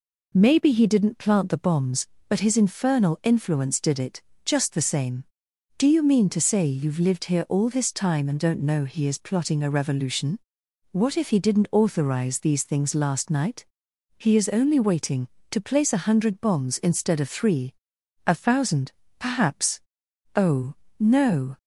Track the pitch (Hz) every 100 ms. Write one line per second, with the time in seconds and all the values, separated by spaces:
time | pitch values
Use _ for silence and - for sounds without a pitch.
0 | _ _ _ 185 220 320 311 226 220 208
1 | 208 - 208 208 185 156 185 156 131 127
2 | - - _ 208 214 233 202 - 262 262
3 | 185 160 233 233 - 147 135 - 160 131
4 | 127 - _ - - 285 - 175 - 151
5 | 127 127 - _ _ _ _ _ 277 320
6 | 294 269 190 170 - 208 151 135 151 151
7 | 175 180 - 175 - 185 233 262 233 -
8 | 190 151 139 147 165 160 147 151 135 170
9 | 143 143 - 185 156 151 147 143 139 139
10 | 135 - 139 196 _ _ _ _ _ 180
11 | 247 330 302 208 202 208 202 208 220 -
12 | 139 131 127 131 156 143 - 147 143 156
13 | 143 135 - 147 170 - - _ _ _
14 | _ _ 226 214 202 208 277 294 208 165
15 | - 135 127 - _ 214 - 277 294 185
16 | 185 220 220 196 220 165 127 - 180 165
17 | - 156 143 - 226 147 127 _ _ _
18 | _ _ - 175 - 262 254 143 135 _
19 | _ _ 247 247 165 - - - _ _
20 | _ _ _ - 185 135 127 - - _
21 | 220 269 269 151 131 135